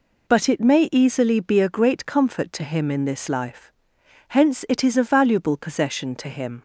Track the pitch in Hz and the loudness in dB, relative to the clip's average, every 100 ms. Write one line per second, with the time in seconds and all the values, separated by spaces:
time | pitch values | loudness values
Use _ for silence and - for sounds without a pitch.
0 | _ _ _ 233 - 254 233 302 320 254 | _ _ _ 2 2 2 4 4 4 2
1 | 254 - 233 226 180 202 190 214 233 254 | 2 2 0 0 2 0 2 0 0 0
2 | - 294 262 - - - 147 160 147 139 | -2 0 0 -2 -8 -8 -6 -4 -2 -2
3 | 139 135 - 135 123 - - _ _ _ | -4 -4 -4 -4 -6 -12 -20 _ _ _
4 | _ _ _ 262 302 254 - 254 262 233 | _ _ _ 2 2 0 -4 0 0 0
5 | 233 269 269 208 156 147 - - 143 - | 2 2 2 2 0 -4 -4 -4 -4 -4
6 | 135 127 143 131 123 120 | -8 -8 -12 -10 -10 -8